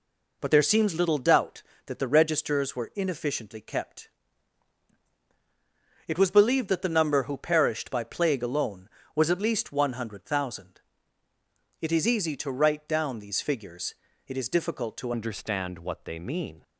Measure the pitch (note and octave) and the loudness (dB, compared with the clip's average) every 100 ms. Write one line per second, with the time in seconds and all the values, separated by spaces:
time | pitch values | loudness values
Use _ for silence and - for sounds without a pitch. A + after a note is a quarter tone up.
0 | _ _ _ _ C#3+ D3+ D3 A3 G#3+ E3 | _ _ _ _ 4 4 6 2 2 0
1 | E3+ D3+ B2+ D3+ F#2 - _ _ - B2+ | 0 2 4 4 4 -12 _ _ -12 -4
2 | B2+ C#3+ D#3+ D3+ - C#3+ C3+ - A2+ - | 4 4 4 0 -2 -2 -2 -4 -6 -4
3 | F#3+ E3 D3+ - A2 A2 - C3+ - - | -4 -2 -4 -6 -10 -14 -6 -6 -6 -16
4 | - _ _ _ _ _ _ _ _ _ | -20 _ _ _ _ _ _ _ _ _
5 | _ _ _ _ _ _ _ _ _ _ | _ _ _ _ _ _ _ _ _ _
6 | - D#3+ F#3+ G#3 G#3+ C4+ G3 F#3 F3+ E3 | -6 2 6 6 6 2 0 -2 2 2
7 | D#3 C#3+ B2 C#3 - E3+ C3+ G#2+ - B2 | 4 2 0 -6 2 4 4 0 -4 -6
8 | A#2 - E3+ C3+ A#2+ C#3+ B2 F#2+ F#2 - | -6 0 0 2 0 -2 -2 -6 -18 -20
9 | _ - D#3 F3 G#3+ A3 - C#3 C#3+ B2 | _ 0 2 2 0 -2 -2 0 0 -2
10 | A#2 G2+ - C#3+ C3+ - F#2 _ _ _ | -8 -8 -4 -2 -2 -8 -16 _ _ _
11 | _ _ _ _ _ _ _ _ D#3 E3 | _ _ _ _ _ _ _ _ -2 0
12 | F3+ A#3+ E3 C#3 C#3+ C3 D3+ D3+ - D#3 | 2 0 -2 -6 -6 2 2 0 -4 -2
13 | D3+ A#2 G#2 G2+ - B2+ G2 F2 - - | -2 -6 -6 -4 -2 -4 -6 -10 -12 -12
14 | _ _ - C3 A#2+ F3 E3 - A#2 - | _ _ -8 -6 -2 -2 -2 -4 -6 -4
15 | B2 A#2+ A2 G#2 - G2+ F#2 F2 F2 E2 | -4 -4 -4 -6 -4 -4 -4 -6 -6 -8
16 | - E2 F2+ E3+ A2+ D#2 _ | -8 -8 -6 -6 -8 -12 _